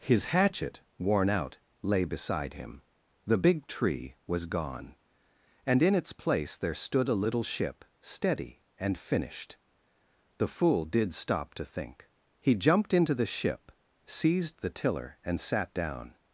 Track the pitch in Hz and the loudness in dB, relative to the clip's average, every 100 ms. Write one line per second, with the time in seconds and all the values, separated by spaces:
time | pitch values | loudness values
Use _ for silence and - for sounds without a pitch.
0 | - 113 - 180 196 - 71 - _ _ | 4 2 4 2 2 0 -8 -8 _ _
1 | 95 104 95 101 67 - _ _ 95 98 | 2 4 4 2 -2 -10 _ _ 0 0
2 | 87 - - 87 69 62 57 64 _ _ | 0 -4 -4 -4 -4 -8 -12 -14 _ _
3 | _ _ - 107 165 165 - - 107 65 | _ _ 0 4 4 2 -4 -2 -2 -2
4 | 65 - - 87 85 87 76 64 67 - | -8 -16 -4 -4 0 -4 -4 -8 -14 -18
5 | _ _ _ _ _ _ - 127 170 196 | _ _ _ _ _ _ 0 4 4 2
6 | - - - 104 73 - 87 78 - 135 | -2 -6 -2 0 -2 -4 -4 -4 0 0
7 | 127 104 107 117 113 - 78 - - _ | 2 2 2 0 -4 -4 -4 -4 -20 _
8 | - - 190 160 64 - _ _ 98 90 | -14 -4 -2 -2 -6 -12 _ _ -4 -4
9 | - 107 69 - - - _ _ _ _ | -2 -2 -2 -10 -16 -18 _ _ _ _
10 | _ _ _ _ 107 - 175 101 80 117 | _ _ _ _ -4 2 2 2 2 0
11 | 104 - - 90 73 - 78 - 62 - | 0 -4 -2 -2 -2 -10 -8 -8 -10 -14
12 | - _ _ _ - 110 117 185 208 180 | -20 _ _ _ 0 4 4 4 4 2
13 | 151 123 113 - - 69 - _ _ _ | 4 2 -2 -2 -4 -4 -12 _ _ _
14 | - - 160 180 165 _ 92 - 131 78 | -12 0 0 2 -2 _ -8 -2 -2 -2
15 | 62 - 90 87 - 113 90 - 82 64 | -8 -10 -4 -4 -2 -2 -2 -4 -4 -6
16 | 62 _ _ | -12 _ _